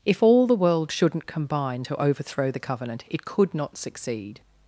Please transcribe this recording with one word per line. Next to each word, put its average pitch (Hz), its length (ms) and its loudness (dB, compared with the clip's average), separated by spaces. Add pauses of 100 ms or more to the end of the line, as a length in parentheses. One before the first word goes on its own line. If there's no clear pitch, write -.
"If 202 180 0
all 247 240 6
the 240 80 4
world 170 360 2
shouldn't 160 360 0
combine 139 560 -4
to - 180 -6
overthrow 143 500 0
the 127 80 -6
Covenant, 120 500 -6
it - 160 -6
could - 280 2
not 151 240 -4
succeed. 107 640 -8 (260)